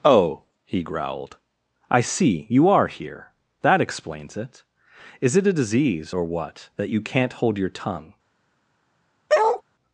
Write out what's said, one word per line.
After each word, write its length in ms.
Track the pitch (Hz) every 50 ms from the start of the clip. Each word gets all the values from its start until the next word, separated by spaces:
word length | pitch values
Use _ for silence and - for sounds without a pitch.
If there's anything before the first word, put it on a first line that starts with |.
| -
"Oh," 420 | 156 131 107 90 78 69 - _ _ _ _ _
he 160 | _ - 92
growled, 560 | 80 - 78 80 71 69 69 69 67 65 - _ _ _ _ _ _ _ _ _ _ _
"I 100 | - 123
see, 460 | 120 - - - 196 135 90 76 71 -
you 180 | 117 131 156
are 200 | 190 196 156 104
here, 460 | 82 - - 82 69 69 - - _ _ _ _ _ _ _
that 200 | - 139 185 -
explains 540 | 127 - - - _ 82 80 76 73 69 -
it! 280 | 101 120 135 _ - _ _ _ _ _ _ _ - - - - _
Is 140 | - 131 131
it 100 | 196 185
a 80 | 202 185
disease, 640 | 156 127 101 107 123 156 131 90 78 78 -
or 100 | - 92
what, 460 | 85 82 85 85 78 73 - - - _ _
that 120 | - 104 107
you 120 | 113 107
can't 320 | 107 - - 127 127 123
hold 260 | - - 123 117 104 101
your 120 | 98 87
tongue? 420 | _ - - 110 92 82 78 87 _ _ _ _ _ _ _ _ _ _ _ _ _ _ _ _ _ _ _ _ _ _ _ _ 605 508 440 453 480 - _ _ _ _ _ _